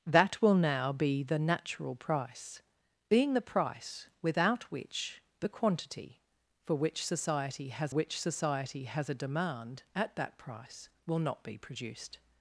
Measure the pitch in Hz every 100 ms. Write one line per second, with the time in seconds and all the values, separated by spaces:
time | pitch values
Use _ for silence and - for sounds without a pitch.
0 | - 165 190 - 220 190 160 135 131 139
1 | 151 139 135 156 156 170 - - 143 123
2 | - 151 120 - - - _ _ _ _
3 | _ 226 285 254 - 190 147 117 - -
4 | - _ 165 160 180 240 - 135 - -
5 | - - _ _ 208 - 220 170 - -
6 | 78 - _ _ _ _ - 151 160 -
7 | - 170 - 147 139 - 135 123 151 139
8 | - - 170 - 156 139 135 139 127 156
9 | 143 131 135 147 180 123 117 127 _ 180
10 | 226 - 135 - - 110 131 - - _
11 | - 165 151 - - 110 - 127 117 -
12 | - - _ _